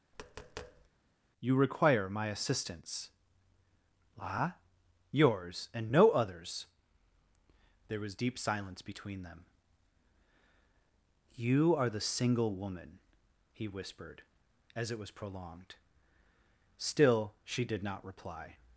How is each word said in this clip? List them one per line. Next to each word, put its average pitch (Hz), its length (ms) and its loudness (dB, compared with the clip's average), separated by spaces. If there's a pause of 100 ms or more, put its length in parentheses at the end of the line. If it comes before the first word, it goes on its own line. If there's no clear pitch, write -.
(1400)
You 123 140 2
require 135 540 4
my 107 180 -2
assistance!"" - 840 -6 (1040)
la 107 360 -2 (580)
Yours, 104 640 2
and 113 200 -4
no 190 200 8
other's." 92 560 -2 (1200)
There 107 120 -6
was 101 160 -6
deep 123 240 -2
silence 101 420 -4
between 98 420 -10
them." 85 220 -16 (1900)
You 139 400 4
are 127 140 2
the 104 120 -4
single 117 540 2
woman," 90 440 -10 (540)
he 110 140 -8
whispered, 92 560 -10 (520)
as 117 160 -4
it 117 80 -6
was 101 120 -12
prolonged. 92 640 -12 (1000)
Still 113 680 4
she - 220 -4
did 107 180 -4
not 98 220 -6
reply. 82 520 -14 (200)